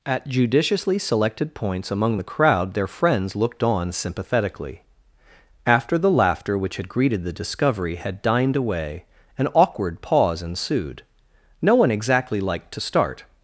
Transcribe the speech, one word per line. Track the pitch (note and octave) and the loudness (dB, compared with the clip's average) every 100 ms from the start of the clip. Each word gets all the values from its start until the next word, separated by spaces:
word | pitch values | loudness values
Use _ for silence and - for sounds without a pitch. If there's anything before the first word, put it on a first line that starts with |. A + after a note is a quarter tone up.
At | - C3 - | -4 -6 -2
judiciously | B2+ A#2+ C3 E3+ G3 - G3 | 0 4 2 2 -2 0 -2
selected | - A2+ G#2+ - D3+ | 0 0 0 -2 -8
points | - G#2 F#2 - | -4 -4 -4 -4
among | G2+ A2 G#2+ | -2 0 -2
the | |
crowd | - - D3+ F#2+ F#2+ | -6 2 4 4 0
their | G2 F#2+ | -2 -4
friends | - F3 A#2 F#2+ G2+ | 0 0 2 -2 -2
looked | A#2 - | -2 0
on | A#2 G2 F2 | 0 0 -2
sympathetically. | F2 G2+ F2+ F#2+ A#2+ G2+ - D2 - _ _ _ _ _ - _ _ - | -4 -6 -8 -2 0 0 -6 -12 -12 _ _ _ _ _ -20 _ _ 2
After | A#2+ - E3 | 2 2 0
the | G3 | 2
laughter | D#3 F#2 E2+ - G2+ | 4 2 2 -2 -2
which | F#2 - | -2 -6
had | F2+ | -6
greeted | B2 C3+ G#2 | 0 0 0
the | F2 | -4
discovery | E2+ - - C#3+ G#2 E2+ E2+ | -6 -8 0 0 0 -4 -4
had | G2+ F#2+ | -8 -4
dined | A2+ A#2 C3 C3+ | 0 2 2 0
away, | A#2+ F2 D2+ D#2 _ _ _ - | -2 -2 -4 -8 _ _ _ -4
an | C3+ | 2
awkward | D#3+ F3 - F#2 E2 | 4 4 2 -4 -4
pause | - D3+ G2 E2+ | 0 2 2 0
ensued. | E2+ E2+ - C#3+ D2+ - _ _ _ _ _ _ | -6 -8 -4 -4 -4 -12 _ _ _ _ _ _
No | F3+ B3 | 2 4
one | D#3+ | 4
exactly | G#2+ G#2+ B2+ B2+ G#2 | 2 2 0 2 -2
liked | F#2+ F2 - | -2 -4 -6
to | - | -12
start. | - F3 E2 B1+ - _ | -2 0 0 -6 -18 _